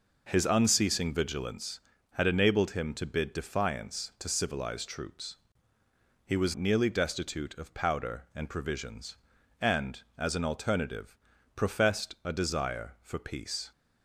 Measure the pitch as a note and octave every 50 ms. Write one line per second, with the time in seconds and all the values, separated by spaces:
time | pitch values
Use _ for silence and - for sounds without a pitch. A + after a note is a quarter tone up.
0 | _ _ _ _ _ - - F#2 E2 D2+ G2+ A2+ A#2 A2 - - G#2+ F#2+ - -
1 | F2+ E2 D2 D#2 D#2+ C#2+ D2 C#2+ B1+ A#1+ A1+ - - - - - _ _ _ _
2 | _ _ _ - F#2 F#2 F2 F#2 G2 A2 G#2 G#2 G2 E2+ - F#2 D#2+ D#2 C#2+ -
3 | F2+ D2 - E2 D#2 C#2 - D#2+ - - - G2 G2+ F#2 C#2+ A#1 A1 - - -
4 | - - _ _ - - - - - C#2+ C#2+ C#2 B1+ A#1 A1+ A#1 - - - -
5 | B1+ - _ - - - - _ _ _ _ _ _ _ _ _ _ _ _ _
6 | _ _ _ _ _ - G2 F#2 F#2 F2 D#2+ - F2+ G2 G#2+ A2+ A#2+ A#2 G2+ F#2+
7 | F2 - - - E2+ - - E2 D2 C#2 - - D2 - _ - - E2+ D#2 C#2+
8 | B1 B1 A1+ - - _ _ D2+ D#2 D2 - D#2+ C#2 D#2 D2 C2+ - B1 A1 -
9 | - - - _ _ _ _ _ _ _ _ _ A#2+ A#2 F#2 D2+ C#2 C2 B1+ -
10 | - _ _ - D#2+ E2+ E2 F2 E2+ D#2 D#2 - - A#2 G#2+ F2+ D2+ C2 B1+ G#1+
11 | G1+ - - _ _ _ _ _ _ _ _ - G#2+ F#2+ - - A2 G#2+ G2+ -
12 | - - - _ _ F2+ E2 F2 F2+ D2+ E2 D#2 C2+ B1+ A#1+ A#1 A1+ A#1 - _
13 | _ - - - - - - C2+ A1 - - - - - _ _ _ _ _ _